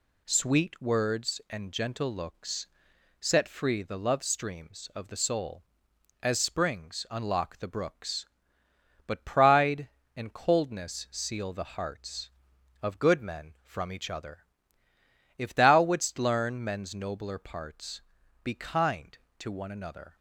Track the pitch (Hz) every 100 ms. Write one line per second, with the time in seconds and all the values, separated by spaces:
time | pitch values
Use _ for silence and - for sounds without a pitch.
0 | _ _ - - 127 143 180 - 120 117
1 | 107 113 117 - - 107 98 - 113 123
2 | 139 98 82 _ - - - _ _ _
3 | _ _ - 156 - - 139 110 92 95
4 | 107 139 - - 110 87 80 - - 101
5 | 98 98 - 117 87 - _ _ _ _
6 | _ _ 123 123 - - 175 104 80 -
7 | - 117 107 92 85 - 95 107 85 _
8 | - - - _ _ _ _ _ _ _
9 | - 110 - - 135 143 143 143 139 _
10 | _ - 113 - - 170 143 104 87 -
11 | - - - 107 95 92 87 - 82 65
12 | - - - _ _ _ _ _ 104 98
13 | 143 170 101 80 78 - _ - 90 92
14 | - 82 76 82 _ _ _ _ _ _
15 | _ _ _ - 123 - 127 156 170 175
16 | - - 123 117 117 123 113 101 95 101
17 | 98 101 101 95 - 85 78 - - -
18 | _ _ _ _ - 117 - 165 165 95
19 | 71 - _ _ 113 98 95 101 90 76
20 | 80 _